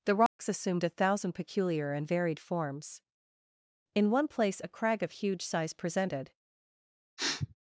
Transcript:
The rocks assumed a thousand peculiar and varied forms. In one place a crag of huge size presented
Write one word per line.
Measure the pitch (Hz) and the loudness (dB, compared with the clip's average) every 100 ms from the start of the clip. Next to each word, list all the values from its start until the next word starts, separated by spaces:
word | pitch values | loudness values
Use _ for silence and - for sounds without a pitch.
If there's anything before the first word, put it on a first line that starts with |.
The | - | 2
rocks | 202 233 _ - | 4 4 _ -4
assumed | 202 202 180 | -2 0 0
a | 165 | 0
thousand | - 190 202 185 | 2 2 2 -2
peculiar | 170 170 214 185 156 143 | -4 -4 0 2 0 0
and | 143 151 | -2 0
varied | 175 175 151 | 2 2 -2
forms. | - 175 151 139 - - _ _ _ _ _ _ _ _ _ | -4 -2 -2 -6 -12 -18 _ _ _ _ _ _ _ _ _
In | 208 208 | 2 4
one | 247 302 | 4 2
place | - 208 190 | 2 0 0
a | 175 | -10
crag | - 226 220 | -4 -2 0
of | 165 | -4
huge | - 202 185 | -2 -2 -2
size | - 170 160 | -2 -2 -2
presented | - 175 196 190 139 135 _ _ _ _ _ _ _ _ - - - - - _ | -4 -4 -2 -2 -4 -8 _ _ _ _ _ _ _ _ -6 -4 -4 -8 -10 _